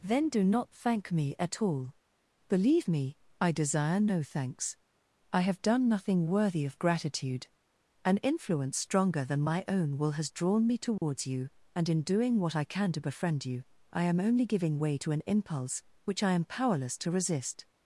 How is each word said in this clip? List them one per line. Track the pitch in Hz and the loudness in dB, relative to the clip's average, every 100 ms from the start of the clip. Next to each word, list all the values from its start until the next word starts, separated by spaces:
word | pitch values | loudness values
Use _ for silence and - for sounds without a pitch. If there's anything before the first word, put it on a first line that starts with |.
"Then | 180 254 311 | 0 0 2
do | 226 | 2
not | 190 233 - | 4 2 -2
thank | - 240 226 - | -4 -2 -2 0
me | 165 139 - | -2 -2 -2
at | 175 - | -4 0
all. | 208 139 131 _ _ _ _ _ _ | 0 0 -6 _ _ _ _ _ _
Believe | 185 214 330 - | 2 4 4 2
me, | 156 135 - - - | 0 -2 -8 -20 -2
I | 180 | 0
desire | 160 147 156 151 190 | 2 0 2 2 2
no | 208 180 | 2 0
thanks. | 143 151 131 - - - _ _ _ _ _ | -2 -4 -4 -6 -8 -10 _ _ _ _ _
I | 185 | 0
have | 180 180 | 0 0
done | 208 247 247 | 0 2 2
nothing | 214 - 185 165 | 0 2 2 2
worthy | 196 208 170 | 2 2 0
of | 143 - | -4 0
gratitude. | 170 170 156 - 135 127 - _ _ _ _ _ | 0 2 -2 -4 -4 -6 -8 _ _ _ _ _
An | 185 196 | 0 2
influence | 262 330 - 156 135 - | 2 -2 -2 -2 -2 -4
stronger | - 190 190 156 | 0 2 2 0
than | 131 143 | 0 0
my | 147 170 - | 0 -2 -2
own | 190 151 139 | -2 0 0
will | 151 | -2
has | 147 147 | -2 -6
drawn | - 175 214 | -2 0 2
me | 226 240 | 2 0
towards | - 208 156 131 135 | -2 -2 -2 -4 -4
you; | 131 131 - - | -4 -6 -12 -10
and | 180 165 | -2 0
in | 160 | 0
doing | 147 196 247 233 | 2 0 2 2
what | 170 | 0
I | 156 | -2
can | 147 185 202 | -4 -2 -2
to | 156 | -2
befriend | 143 - 175 147 | -4 -2 -2 -2
you, | 131 127 - - _ | -4 -8 -10 -20 _
I | 170 | -2
am | 175 175 | 0 2
only | 208 247 233 | 2 2 2
giving | 202 170 147 | 0 0 0
way | 151 139 | 0 -2
to | - | -2
an | 151 - | -2 0
impulse | 208 - 147 127 - - - | 0 0 -6 -6 -8 -12 -12
which | - 190 | -8 -2
I | 196 | 0
am | 180 | 0
powerless | 160 - 262 160 127 - | -2 -2 0 0 -2 -4
to | 170 | -2
resist." | 185 180 151 - - - _ | -2 0 -2 -4 -12 -18 _